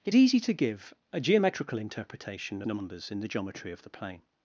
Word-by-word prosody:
It 200 +3 0
easy 255 0 +9
to 235 -1 +1
give 105 - -3 0.2
a - - -3
geometrical 180 - +3
interpretation 105 -1 -9
numbers 100 -4 -6
in 100 - -5
the 110 - -6
geometry 95 -2 -6
of 85 - -13
the - - -19
plane. 95 -5 -12
105 Hz, 190 wpm, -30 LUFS, -, 0.2 s, easy